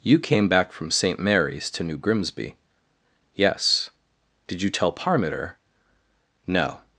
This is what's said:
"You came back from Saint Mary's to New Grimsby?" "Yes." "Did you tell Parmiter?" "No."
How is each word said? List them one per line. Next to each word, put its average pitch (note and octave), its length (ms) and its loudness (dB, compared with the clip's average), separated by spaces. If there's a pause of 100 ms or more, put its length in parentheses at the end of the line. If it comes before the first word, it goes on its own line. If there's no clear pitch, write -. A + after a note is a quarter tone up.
"You D3+ 140 6
came G#2+ 300 2
back F#2 240 4
from D#2+ 180 -10
Saint - 300 0
Mary's E2+ 500 0
to - 140 -8
New E2 120 -4
Grimsby?" F#2 600 -4 (800)
"Yes." - 560 0 (560)
"Did F2+ 140 -6
you G2 80 0
tell F2 240 0
Parmiter?" D#2+ 640 -2 (920)
"No." F2 320 0 (180)